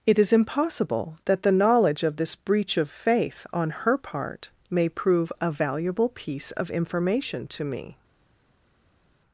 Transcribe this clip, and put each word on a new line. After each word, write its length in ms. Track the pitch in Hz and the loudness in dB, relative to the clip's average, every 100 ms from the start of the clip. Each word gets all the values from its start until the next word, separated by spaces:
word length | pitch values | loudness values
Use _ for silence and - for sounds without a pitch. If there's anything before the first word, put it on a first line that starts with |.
| - | 4
It 100 | 208 | 4
is 160 | 208 | 6
impossible 840 | 226 220 285 320 - 156 113 160 156 | 4 4 0 -2 -2 -2 -2 -4 -6
that 180 | - 190 | -2 2
the 80 | 202 | 4
knowledge 520 | 190 208 240 180 147 | 4 4 4 4 2
of 140 | 160 151 | -2 -2
this 180 | 165 | -6
breach 400 | - - 208 202 - | -6 0 0 2 -2
of 120 | 147 | -2
faith 560 | - - 233 160 - - | -2 0 2 0 -6 -6
on 160 | 170 160 | -4 -2
her 280 | - 226 269 | -2 0 0
part 520 | - 147 131 - - _ _ | -4 -8 -8 -10 -18 _ _
may 200 | 175 170 | -2 0
prove 420 | - 190 175 165 - | 0 2 2 0 -4
a 120 | 170 | -4
valuable 580 | 147 147 143 175 185 240 | -2 -2 -2 -4 0 -2
piece 420 | - - 139 - | -2 -10 -8 -8
of 200 | - 170 | -8 -4
information 760 | - 170 175 180 233 - 131 135 | -4 -2 -2 0 -2 -4 -8 -10
to 160 | - | -8
me. 340 | 143 123 - - _ _ _ _ _ _ _ _ _ _ _ _ _ | -6 -6 -10 -18 _ _ _ _ _ _ _ _ _ _ _ _ _